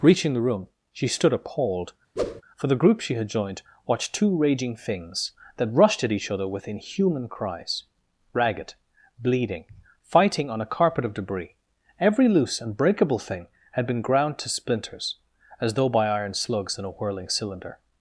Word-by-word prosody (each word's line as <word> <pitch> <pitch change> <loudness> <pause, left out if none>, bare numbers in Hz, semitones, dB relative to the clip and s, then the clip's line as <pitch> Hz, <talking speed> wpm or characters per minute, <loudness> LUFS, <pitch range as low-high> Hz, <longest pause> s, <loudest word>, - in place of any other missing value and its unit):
Reaching 165 -1 +7
the 120 - 0
room, 115 -6 -1 0.2
she - - -2
stood - - +4
appalled; 90 -2 -2 0.6
for - - -3
the 135 - +4
group 195 - +6
she 135 - -2
had 110 -2 -3
joined 100 -3 -4 0.2
watched - - 0
two 205 -4 +3
raging 130 -6 +1
things 90 -4 -4 0.3
that 115 -2 -1
rushed 210 - +6
at 120 -3 +1
each 105 +1 -3
other 95 -1 -2
with 100 +2 -7
inhuman 145 - -1
cries, - - -5 0.5
ragged, - - 0 0.4
bleeding, 125 -3 -1 0.4
fighting 165 - +4
on 110 0 -4
a 110 - -5
carpet 165 -7 +3
of 105 - -9
debris. 95 -4 -7 0.4
Every 215 +7 +6
loose 165 - +3
and 110 -3 -7
breakable 185 - +3
thing 90 -3 -8 0.3
had 125 -1 -1
been 120 -3 -1
ground 140 +4 +2
to 125 - -6
splinters 115 0 -3 0.4
as 115 -2 0
though 130 +3 +3
by 110 -3 +3
iron 105 -2 -1
slugs 105 -4 -1
in 100 - -8
a 95 - -6
whirling 95 -2 -6
cylinder. 95 -4 -3
120 Hz, 170 wpm, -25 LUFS, 100-145 Hz, 0.6 s, Reaching